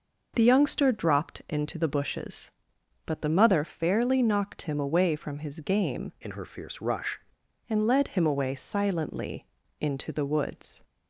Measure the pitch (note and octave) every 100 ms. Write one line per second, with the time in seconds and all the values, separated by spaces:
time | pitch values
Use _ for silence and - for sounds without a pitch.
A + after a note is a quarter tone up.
0 | _ _ _ - A3+ C4 D4 - C#4 G#3+
1 | F3 C#3+ - - - D3 D3 D#3 D#3+ C#3+
2 | C#3+ - - - - _ _ _ _ _
3 | - D#3 D3+ E3 A3 E3+ D3+ - E3 G#3
4 | B3 C4 A#3 G#3 G3 - - D3 C#3+ E3
5 | F#3 D3+ - C#3+ D3+ D#3 D3 G#3 E3+ A#2
6 | C3+ _ G#2 G2 - - D#2+ - A2 G2+
7 | - - _ _ _ _ _ G#3+ G#3+ C4+
8 | C#4 - D#3+ C#3 C3 C3 - G#3 G3+ F3
9 | D#3 B2 G2+ - _ _ _ _ D3+ C#3
10 | - D3+ C#3 D3+ - - - - _ _